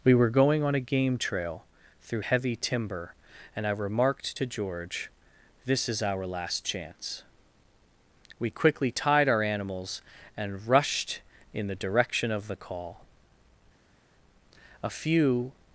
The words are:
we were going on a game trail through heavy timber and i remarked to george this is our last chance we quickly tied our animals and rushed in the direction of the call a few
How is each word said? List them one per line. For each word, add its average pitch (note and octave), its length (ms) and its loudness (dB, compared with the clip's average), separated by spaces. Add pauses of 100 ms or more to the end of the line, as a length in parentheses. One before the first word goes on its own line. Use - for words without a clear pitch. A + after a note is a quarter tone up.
we C3 120 8
were A#2+ 140 6
going C#3+ 340 4
on C#3+ 100 0
a C#3 60 0
game C3 400 0
trail E2+ 440 -4 (440)
through A2 160 -4
heavy B2 400 0
timber G2 540 -4 (420)
and G#2+ 100 -2
i G#2+ 40 2
remarked G#2+ 680 -2
to C3+ 100 -2
george F#2+ 640 -6 (540)
this B2+ 240 0
is A2+ 140 -2
our G2 240 -2
last F2 380 -6
chance - 600 -8 (1120)
we A2+ 140 -2
quickly D3 400 2
tied D3 380 4
our A2 120 4
animals G2 600 -4 (340)
and G2+ 320 -8
rushed - 540 2 (320)
in G#2 160 -4
the F#2+ 80 -4
direction A#2 560 0
of G2+ 160 -6
the G2 80 -6
call F2 500 -12 (1800)
a - 60 -4
few C3+ 640 2 (220)